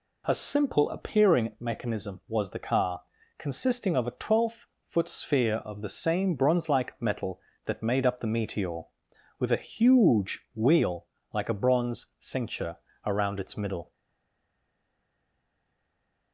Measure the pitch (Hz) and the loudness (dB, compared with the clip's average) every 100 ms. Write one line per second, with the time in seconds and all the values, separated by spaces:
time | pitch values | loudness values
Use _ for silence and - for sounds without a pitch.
0 | _ _ - 131 - 285 294 - 147 123 | _ _ -2 0 0 0 2 2 0 -4
1 | - 214 208 143 110 - 120 110 120 110 | -2 2 4 4 2 -6 -8 -4 -4 -4
2 | 101 92 _ 110 95 92 - 113 92 90 | -4 -8 _ -2 -2 -6 -2 0 0 -4
3 | _ _ _ - 147 - 254 - 190 143 | _ _ _ -10 -2 0 2 0 0 0
4 | 117 - - 220 226 - - _ - 254 | -2 -6 0 0 0 -6 -20 _ -4 -2
5 | 240 - - 139 113 107 - 104 101 - | 0 -2 0 2 2 0 -6 -8 0 0
6 | 160 175 190 143 135 175 - 135 127 _ | 2 0 0 2 2 2 2 0 -2 _
7 | 117 101 95 90 _ _ - 107 113 135 | -4 -2 -6 -8 _ _ -8 -4 -2 0
8 | 127 - 110 113 110 - 92 85 - _ | 0 -2 -2 -2 -2 -2 -4 -6 -12 _
9 | _ _ _ _ 120 117 - - 240 262 | _ _ _ _ -2 -2 -4 2 6 6
10 | 190 113 95 - _ 113 117 165 98 87 | 6 4 0 -8 _ 0 2 4 2 -4
11 | _ _ _ 107 101 104 127 127 120 117 | _ _ _ -4 -4 0 2 2 0 -4
12 | - _ - 135 117 - 85 - _ _ | -6 _ -2 -2 -4 -6 -8 -8 _ _
13 | 104 101 101 98 95 - 104 101 - _ | -4 -2 -2 -4 -4 -4 -2 -4 -8 _
14 | _ _ _ _ _ _ _ _ _ _ | _ _ _ _ _ _ _ _ _ _
15 | _ _ _ _ _ _ _ _ _ _ | _ _ _ _ _ _ _ _ _ _
16 | _ _ _ | _ _ _